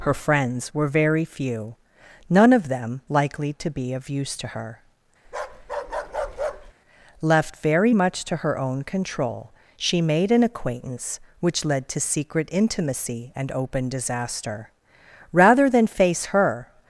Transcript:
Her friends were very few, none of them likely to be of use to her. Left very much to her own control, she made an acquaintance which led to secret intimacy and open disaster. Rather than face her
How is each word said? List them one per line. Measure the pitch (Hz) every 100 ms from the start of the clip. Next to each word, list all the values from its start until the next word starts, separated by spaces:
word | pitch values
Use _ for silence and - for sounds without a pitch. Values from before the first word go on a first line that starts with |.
Her | 147
friends | 135 - 147 127 123 -
were | 147 147
very | 156 156 160
few, | 160 - 131 113 107 - _ _ - - -
none | 175 233
of | 254 147
them | 127 113 131 _
likely | 147 143 - 147
to | 147 175
be | 139 127
of | 131 127
use | 139 139 -
to | 117
her. | 110 113 113 _ _ _ _ _ - - - - 587 - - - - 571 - 587 - - _ _ _ - -
Left | 156 160 156 -
very | 156 160 220
much | 220 180 -
to | - 170
her | 160
own | - 131 131
control, | 139 190 190 - 127 107 - _ _
she | _ - 175
made | 160 156 196
an | 240
acquaintance | 233 - 131 123 135 123 - - - _
which | 175 -
led | 156 139 131
to | 151
secret | - - 143 160 151
intimacy | 175 220 - 156 127 - 117 123
and | - 135
open | 131 131 135 127
disaster. | 131 - 123 120 - 123 107 110 _ _ _ - - -
Rather | 165 190 254 277
than | 240 220
face | - 185 170
her | - 196 180 113 123 _